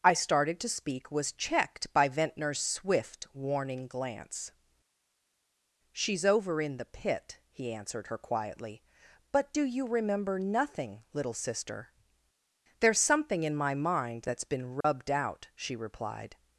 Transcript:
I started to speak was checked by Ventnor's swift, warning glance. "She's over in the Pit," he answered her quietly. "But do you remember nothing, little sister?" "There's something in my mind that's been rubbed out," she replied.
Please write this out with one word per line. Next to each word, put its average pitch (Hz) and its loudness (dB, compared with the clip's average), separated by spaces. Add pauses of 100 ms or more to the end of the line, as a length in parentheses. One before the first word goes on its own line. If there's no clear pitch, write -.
I 180 10
started 156 2
to 240 -4
speak - -6
was 147 -2
checked - -2
by 143 6
Ventnor's 147 0
swift, - 0
warning 135 -4
glance. 127 -8 (1400)
"She's 185 -2
over 196 4
in 147 -2
the 123 -8
Pit," - -4 (140)
he 123 -6
answered 107 -8
her 113 -6
quietly. 110 -4 (500)
"But 277 2
do 294 0
you 254 -2
remember 202 0
nothing, 190 -2
little 127 -2
sister?" 110 -6 (840)
"There's 226 6
something 294 4
in 151 0
my 143 2
mind 139 0
that's 123 -2
been 127 -4
rubbed 143 0
out," 139 0
she - -6
replied. 107 -8 (240)